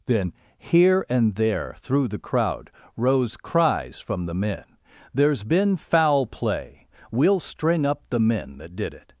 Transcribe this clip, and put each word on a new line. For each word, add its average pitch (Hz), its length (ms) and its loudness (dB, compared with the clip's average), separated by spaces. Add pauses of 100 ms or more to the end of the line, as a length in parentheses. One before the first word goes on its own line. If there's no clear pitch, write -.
Then 98 280 0 (240)
here 185 520 2
and 117 260 2
there 101 440 -2
through 135 280 0
the 101 120 -6
crowd 92 500 -2 (260)
rose 127 420 0
cries 104 640 -2
from 90 260 -4
the 85 80 -4
men." 95 300 -2 (500)
There's 139 300 2
been 185 340 0
foul 151 480 2
play!"" 80 640 -6 (240)
We'll 170 300 2
string 160 440 -2
up 143 240 -2
the 120 120 0
men 85 380 0
that 85 160 -12
did 92 180 -4
it - 160 -20 (100)